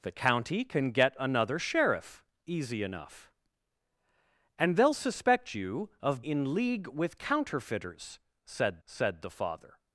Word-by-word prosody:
The -, -, -6 dB
county 125 Hz, -, +1 dB
can 145 Hz, -, -1 dB
get 130 Hz, +2 st, +5 dB
another 130 Hz, +3 st, +1 dB
sheriff 320 Hz, -, +1 dB, 0.2 s
easy 135 Hz, -11 st, -4 dB
enough." 90 Hz, -8 st, -10 dB, 1.3 s
"And 170 Hz, +4 st, +3 dB
they'll 285 Hz, +5 st, +6 dB
suspect 250 Hz, -, +2 dB
you 105 Hz, -, -5 dB
of 135 Hz, -2 st, 0 dB
in 140 Hz, +1 st, -2 dB
league 235 Hz, -2 st, 0 dB
with 160 Hz, +6 st, -3 dB
counterfeiters," 125 Hz, -, -3 dB, 0.2 s
said 80 Hz, -3 st, -2 dB
said 80 Hz, -, -3 dB
the -, -, -10 dB
father. -, -, -7 dB
140 Hz, 125 wpm, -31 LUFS, -, 1.3 s, they'll